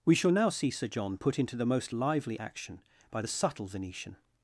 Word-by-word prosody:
We 165 Hz, -, +8 dB
shall 180 Hz, +1 st, +5 dB
now 215 Hz, +5 st, +6 dB
see 150 Hz, -6 st, 0 dB
Sir -, -, -3 dB
John 95 Hz, -1 st, -4 dB
put 140 Hz, -, +1 dB
into 125 Hz, -3 st, 0 dB
the 120 Hz, 0 st, -1 dB
most 125 Hz, 0 st, +1 dB
lively 125 Hz, -2 st, 0 dB
action 110 Hz, 0 st, -9 dB, 0.3 s
by -, -, -4 dB
the -, -, -5 dB
subtle 105 Hz, -, 0 dB
Venetian. 95 Hz, -2 st, -9 dB
125 Hz, 215 wpm, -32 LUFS, 105-150 Hz, 0.3 s, We